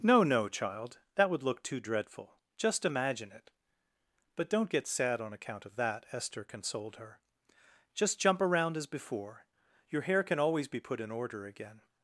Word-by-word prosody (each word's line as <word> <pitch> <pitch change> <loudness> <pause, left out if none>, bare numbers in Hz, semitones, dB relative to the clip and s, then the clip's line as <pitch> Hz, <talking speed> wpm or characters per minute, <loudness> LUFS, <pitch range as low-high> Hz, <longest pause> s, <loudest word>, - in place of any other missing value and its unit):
"No, 240 0 +10
no, 120 - +4
child; 110 +7 -5 0.2
that 200 -1 +7
would 160 -6 -1
look 130 -2 -1
too 135 - -4
dreadful. 110 -2 -5 0.2
Just 220 -1 +2
imagine 125 -6 0
it! - - -21 0.8
But 170 -1 -2
don't 215 0 +2
get - - +1
sad 120 -2 +1
on 110 -1 -7
account 105 - -10
of - - -17
that," - - -1
Esther - - -5
consoled 110 +1 -6
her. 110 -2 -17 0.7
"Just 210 0 +2
jump 190 -1 +5
around 165 -3 +3
as 150 -2 -4
before! 115 -8 -8 0.4
Your 150 - -1
hair 190 +3 +3
can 175 -5 0
always 150 -2 +2
be 125 -3 -5
put 130 -1 -6
in 110 0 -7
order 115 -3 -6
again. 105 +2 -14
130 Hz, 180 wpm, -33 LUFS, 110-175 Hz, 0.8 s, No